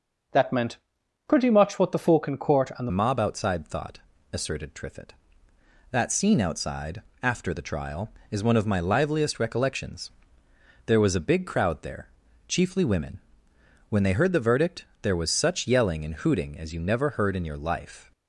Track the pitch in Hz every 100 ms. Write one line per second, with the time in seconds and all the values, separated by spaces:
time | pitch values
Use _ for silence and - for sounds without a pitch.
0 | _ _ _ 139 127 127 117 - _ _
1 | _ _ - 302 247 208 202 - 185 170
2 | - 160 - 139 - 139 127 - 123 90
3 | 113 127 104 - 104 90 76 78 78 -
4 | _ _ _ - - 76 73 - 73 -
5 | 50 _ _ _ _ _ _ _ _ 123
6 | 113 - 196 180 90 - 78 69 76 -
7 | - _ 127 117 - 80 - 76 71 76
8 | 113 - - 104 113 117 104 95 87 117
9 | 151 156 147 - 113 117 135 - - 87
10 | - _ _ _ _ _ _ _ - 113
11 | 104 87 76 180 180 131 95 78 - -
12 | - _ _ _ _ - 180 190 160 92
13 | 67 - _ _ _ _ _ _ _ 107
14 | 98 95 185 175 113 123 170 - - _
15 | 104 87 80 - 147 - - 127 104 80
16 | 78 78 165 113 71 73 80 82 85 120
17 | 143 - 101 92 82 73 78 78 71 -
18 | - _